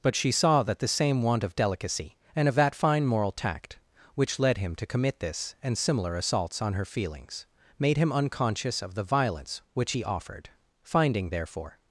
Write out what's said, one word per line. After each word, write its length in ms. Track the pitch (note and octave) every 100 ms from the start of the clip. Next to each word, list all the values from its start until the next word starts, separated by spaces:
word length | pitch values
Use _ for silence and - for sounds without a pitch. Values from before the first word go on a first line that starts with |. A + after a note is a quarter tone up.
But 140 | C3+
she 160 | - C#3
saw 320 | - E3+ D3
that 160 | A2+ G2
the 80 | B2
same 340 | - D3 C3+
want 220 | A#2 A#2
of 120 | G2+
delicacy, 600 | - G#2+ F#2 F2+ - D#2 _ _
and 120 | - D3
of 80 |
that 200 | B2+ C#3+
fine 320 | - D#3 D3+ C#3
moral 260 | A2+ G2+
tact 460 | - G#2+ D#2+ - - _ _ - -
which 240 | C#3 -
led 180 | C3 A2
him 180 | F#2+ E2
to 100 | -
commit 340 | B2 C3+ -
this 360 | E2 - - -
and 140 | C3+ A2+
similar 360 | - C3+ F2+
assaults 460 | E2+ - G#2+ E2+ -
on 140 | G#2+
her 100 | G2
feelings, 640 | G2 - F2+ D2 B1 - - _ _ _
made 180 | C#3+ D3
him 160 | D#3+
unconscious 680 | C#3 C#3 - A#2+ G#2 B2+ -
of 120 | F#2+
the 100 | F#2
violence 580 | F#2+ C#3 B2 D#2 C#2 - _
which 200 | - B2
he 140 | B2+
offered. 460 | G#2+ F#2 - G2+ - _ _ _
Finding, 480 | - E3+ D3+ G#2+ F2+
therefore 480 | E2+ E2 - D2+ - _